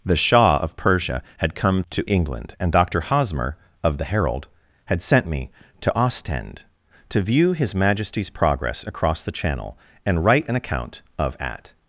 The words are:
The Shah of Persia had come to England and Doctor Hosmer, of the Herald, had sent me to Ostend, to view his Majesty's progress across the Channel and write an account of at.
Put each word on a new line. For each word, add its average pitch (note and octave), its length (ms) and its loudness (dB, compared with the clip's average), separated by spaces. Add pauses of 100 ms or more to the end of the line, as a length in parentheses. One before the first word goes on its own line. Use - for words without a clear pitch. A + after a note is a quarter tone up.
The F#2 120 2
Shah G2 420 4
of - 180 -4
Persia F#2 460 0 (160)
had E2 160 -2
come F#2+ 360 2
to - 200 -4
England D2+ 480 0
and F2 140 0
Doctor F2 300 2
Hosmer, D#2+ 540 -2 (260)
of D#2 140 2
the D2 80 -4
Herald, C#2+ 440 -2 (380)
had F2+ 180 -2
sent - 240 4
me D#2 240 -6 (300)
to - 140 0
Ostend, C#2 680 -2 (460)
to G2+ 120 2
view C#3+ 320 2
his C#3 220 -2
Majesty's G2+ 560 0
progress C2+ 560 0
across - 340 -2
the - 100 -6
Channel B1+ 460 -6 (260)
and E2+ 220 0
write B2+ 220 4
an A#2+ 80 -2
account C2+ 460 -6 (180)
of C2+ 200 0
at. - 360 -10 (140)